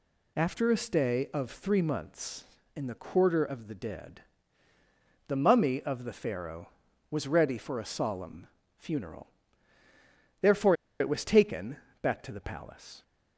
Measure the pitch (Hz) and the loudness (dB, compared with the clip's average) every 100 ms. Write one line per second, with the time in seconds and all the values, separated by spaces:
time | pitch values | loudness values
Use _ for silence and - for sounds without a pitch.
0 | _ _ _ - 170 - 233 226 - 165 | _ _ _ -2 -2 0 0 0 2 2
1 | 127 123 139 151 123 - 185 202 160 113 | 2 0 -2 -4 -6 -8 0 2 2 -2
2 | 78 - - - - _ _ - 131 113 | -6 -12 -12 -12 -18 _ _ -8 -8 -8
3 | - 185 185 165 143 131 104 101 113 82 | -2 2 4 2 0 -4 -10 -8 -8 -8
4 | 78 - _ _ _ _ _ _ _ _ | -12 -20 _ _ _ _ _ _ _ _
5 | _ _ - 135 151 247 147 131 147 123 | _ _ -6 2 6 6 4 0 -4 -6
6 | 120 - 123 95 82 82 90 _ _ _ | -8 -8 -6 -6 -6 -10 -14 _ _ _
7 | _ 151 135 165 151 120 - 127 101 - | _ -6 0 2 2 0 -6 -6 -6 -4
8 | 123 92 90 82 - _ _ _ - 151 | -4 -4 -8 -14 -18 _ _ _ -6 -6
9 | 87 73 - _ _ _ _ _ _ _ | -6 -14 -18 _ _ _ _ _ _ _
10 | _ _ _ _ 190 196 208 170 _ _ | _ _ _ _ 4 6 4 4 _ _
11 | 135 147 - 214 - 80 104 143 _ _ | -2 -2 6 6 6 -2 -8 -12 _ _
12 | 139 117 - 101 - 90 - - - - | -2 -2 -8 -10 -8 -10 -12 -18 -20 -20
13 | _ _ _ | _ _ _